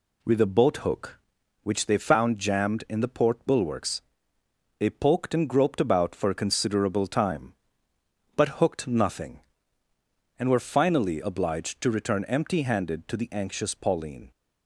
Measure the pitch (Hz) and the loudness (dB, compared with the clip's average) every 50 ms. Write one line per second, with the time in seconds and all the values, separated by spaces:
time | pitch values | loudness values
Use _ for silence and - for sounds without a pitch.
0 | _ _ _ _ _ 113 117 107 110 98 95 113 123 117 - - - - - - | _ _ _ _ _ 0 4 4 4 4 6 4 4 4 2 0 -2 -2 -2 -2
1 | - - - _ _ _ _ _ _ _ _ _ _ 101 107 - - - 104 101 | -6 -18 -18 _ _ _ _ _ _ _ _ _ _ -4 -4 -2 0 0 0 0
2 | - - 156 110 117 120 117 101 95 101 98 98 101 104 107 110 - - 107 110 | 4 4 4 4 4 0 -2 -2 -2 0 0 2 0 0 -2 -4 -6 -6 -4 -4
3 | 117 123 _ - 123 113 120 _ _ - 139 123 92 76 69 64 - - - - | -4 -4 _ 0 0 0 0 _ _ 0 2 2 2 -2 -4 -6 -6 -8 -8 -8
4 | _ _ _ _ _ _ _ _ _ _ _ _ _ _ _ _ 104 107 - _ | _ _ _ _ _ _ _ _ _ _ _ _ _ _ _ _ -2 -2 -2 _
5 | - 143 165 185 - - - 160 165 127 120 139 135 - - - 160 117 101 90 | 2 2 2 2 -2 -4 -2 -2 -2 2 2 2 2 2 2 -2 0 2 2 2
6 | 87 85 - - - 101 95 - 110 101 - - - 107 98 101 101 98 90 101 | 2 0 -2 -2 -2 -2 -2 -2 -2 -2 -2 -2 -2 0 0 0 0 0 0 -2
7 | 98 92 - 127 107 95 80 69 64 - _ _ _ _ _ _ _ _ _ _ | -2 0 0 0 0 0 -2 -6 -10 -18 _ _ _ _ _ _ _ _ _ _
8 | _ _ _ _ _ _ _ - 147 143 - - 165 156 - - - 127 120 113 | _ _ _ _ _ _ _ 2 2 2 2 0 0 0 0 -6 -6 -2 0 2
9 | 104 90 - - 80 65 62 - _ _ _ _ _ _ _ _ _ _ _ _ | 2 0 0 -6 -12 -12 -14 -20 _ _ _ _ _ _ _ _ _ _ _ _
10 | _ _ _ _ _ _ _ - 120 127 131 120 - - - 143 156 180 170 139 | _ _ _ _ _ _ _ -4 0 2 2 2 0 2 2 2 4 4 2 2
11 | 107 90 80 76 69 101 90 98 90 82 80 80 78 - - _ - 131 110 107 | 0 0 -2 -2 -4 -6 -2 0 0 0 -2 -4 -6 -8 -10 _ 0 0 0 0
12 | - - 110 98 - - 120 143 160 - 190 170 139 127 117 98 92 82 80 80 | 0 0 -2 -2 0 -2 -2 -4 -2 -2 -2 -2 0 0 0 0 0 -4 -6 -8
13 | - - - 104 117 - - 104 98 95 - - 107 98 - _ - 104 92 82 | -6 -8 -6 -6 -6 -6 -4 -6 -6 -6 -6 -6 -6 -8 -8 _ -2 -2 -2 0
14 | 78 76 69 62 57 - _ _ _ _ _ _ _ | -4 -10 -12 -14 -18 -20 _ _ _ _ _ _ _